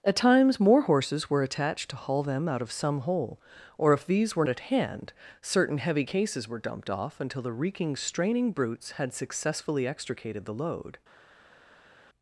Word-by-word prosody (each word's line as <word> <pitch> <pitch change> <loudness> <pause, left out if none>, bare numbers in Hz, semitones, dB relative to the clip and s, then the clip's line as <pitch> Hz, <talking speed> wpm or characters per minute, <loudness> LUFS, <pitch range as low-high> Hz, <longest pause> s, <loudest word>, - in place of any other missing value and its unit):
At 200 -1 +3
times 255 +1 +7
more 220 +8 +8
horses 145 - +1
were 145 -2 +3
attached 145 +3 -3
to - - -10
haul 135 +2 -2
them 140 +4 -2
out 125 -3 -2
of 115 - -10
some 145 -2 -2
hole, 175 +1 -3 0.4
or 150 -1 +6
if 145 0 -1
these 210 +4 +2
were 160 -2 +3
at 125 - -3
hand, 265 0 -1 0.3
certain 175 -6 +1
heavy 150 -3 0
cases 185 - -2
were 120 0 -7
dumped 105 - -8
off 95 +12 -6
until 130 -1 -6
the 125 -2 -5
reeking, 170 - -3
straining 230 - 0
brutes 125 - -4
had 135 -4 -5
successfully 145 0 -3
extricated 115 -7 -7
the 105 - -7
load. - - -7
145 Hz, 170 wpm, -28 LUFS, 130-185 Hz, 0.4 s, more